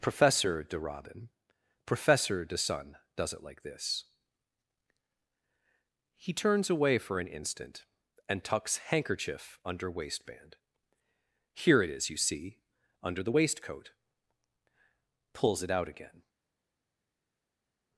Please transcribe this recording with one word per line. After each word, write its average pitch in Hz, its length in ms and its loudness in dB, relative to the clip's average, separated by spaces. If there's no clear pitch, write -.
Professor 104 600 4
De 82 160 -6
Robin 76 500 -8
professor 117 580 2
de - 140 -6
sun 73 400 -4
does 82 180 -2
it 80 100 -14
like 71 180 -14
this." - 440 -8
(He - 180 -6
turns 208 380 2
away 143 260 4
for 98 220 -2
an 87 80 -4
instant, 76 580 -10
and 98 160 -2
tucks - 340 0
handkerchief - 880 -2
under 92 280 -4
waistband.) 73 680 -10
"Here 135 300 6
it 85 80 -2
is, 67 180 -4
you 78 80 -8
see, 80 440 -4
under 90 180 -4
the 107 100 0
waistcoat." 123 600 0
(Pulls 95 300 2
it 90 80 -4
out 90 180 0
again.) 80 340 -18